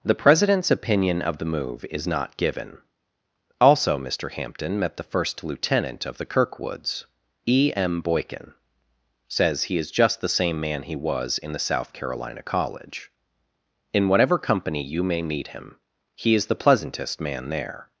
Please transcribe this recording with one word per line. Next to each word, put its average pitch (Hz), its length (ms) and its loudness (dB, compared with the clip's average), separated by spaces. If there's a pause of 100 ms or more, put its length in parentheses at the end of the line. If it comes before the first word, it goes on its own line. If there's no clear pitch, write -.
The 104 120 2
President's 185 560 4
opinion 92 500 2
of 82 160 -2
the 82 80 -6
move 67 460 -4
is 78 160 -4
not 80 280 -2
given. 64 440 -4 (800)
Also 123 400 6
Mister 67 300 -6
Hampton 78 500 -4
met 87 180 -2
the - 80 -10
first - 380 -4
lieutenant 73 640 -2
of 65 100 -10
the - 80 -6
Kirkwoods, - 800 -2 (400)
E 131 300 4
M 90 260 0
Boykin. - 520 -2 (760)
Says 80 380 0
he 90 120 -2
is 78 140 -2
just - 280 2
the - 160 -4
same 85 240 0
man 76 240 -4
he 78 120 -6
was 71 420 -4
in 78 140 -8
the 73 140 -6
South 65 280 -4
Carolina 60 480 -8
College. - 680 -6 (840)
In 101 160 4
whatever 131 300 4
company 85 420 0
you 76 220 -2
may 87 180 0
meet 76 280 -4
him, - 260 -16 (400)
he 113 180 2
is 107 140 2
the - 140 -2
pleasantest 82 600 2
man 67 280 -6
there. 76 380 -6 (120)